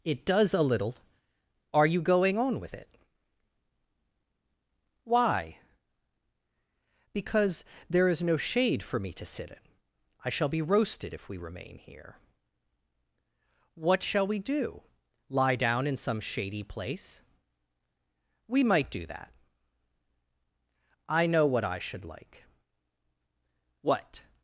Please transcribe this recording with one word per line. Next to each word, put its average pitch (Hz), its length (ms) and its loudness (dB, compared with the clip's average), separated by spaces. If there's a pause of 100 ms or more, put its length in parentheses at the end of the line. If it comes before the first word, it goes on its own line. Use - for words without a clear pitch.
'It 147 220 -4
does 196 280 4
a 175 100 2
little. 117 320 0 (760)
Are 151 120 8
you 165 160 2
going 180 360 4
on 233 220 0
with 85 160 -10
it?' - 220 -16 (2000)
'Why?' 180 560 0 (1500)
'Because 202 520 0 (260)
there 180 180 4
is 170 160 0
no 170 140 2
shade 208 440 0
for - 180 -6
me 95 140 -6
to - 120 -12
sit - 260 -4
in. - 80 -20 (640)
I 127 80 -4
shall 147 180 -2
be 160 140 -2
roasted 165 520 0
if - 140 -14
we 95 100 -10
remain 87 400 -12
here.' - 400 -20 (1600)
'What 175 280 0
shall 196 240 0
we 208 140 -2
do? 254 440 -4 (440)
Lie 131 280 2
down 120 300 0
in 139 120 -2
some 113 220 -2
shady 101 440 -8
place?' - 580 -10 (1300)
'We 262 160 2
might 185 280 2
do 85 140 -6
that... - 280 -14 (1700)
I 165 180 2
know 165 200 6
what 123 200 2
I 90 140 -4
should 95 260 -10
like.' - 400 -18 (1400)
'What?' 135 400 -4 (220)